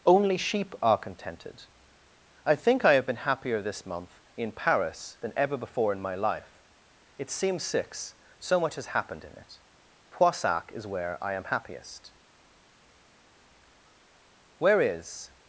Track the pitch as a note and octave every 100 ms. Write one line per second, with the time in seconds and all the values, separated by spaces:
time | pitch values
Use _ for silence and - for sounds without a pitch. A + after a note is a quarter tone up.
0 | - F#3+ G3 F3+ - G#2 F#2+ - A2+ G2+
1 | - F2+ - E2+ - - - _ _ _
2 | _ _ _ _ - D3 - C4 F3 C#3
3 | B2+ A#2+ D3 C3 C3 A2 G2+ F#2+ F#2+ F2
4 | F2+ - _ - A2 - E3 B2+ E2+ -
5 | - - A2+ A#2+ C#3 C#3 A#2 - A2 G2
6 | F#2+ F#2 G#2+ E2 - - _ _ _ _
7 | _ - C3+ - F#3+ F3+ - C#3+ - -
8 | - - - - - F3+ D#3+ - B2 A#2
9 | - D#2 D#2+ - - - _ _ _ _
10 | _ - F3 - G2+ E2 - - G#2 F#2+
11 | F2 F2 G2 F#2+ F2+ B2+ - D2 - -
12 | - _ _ _ _ _ _ _ _ _
13 | _ _ _ _ _ _ _ _ _ _
14 | _ _ _ _ _ _ F3 G#3 B2 E2+
15 | - - - -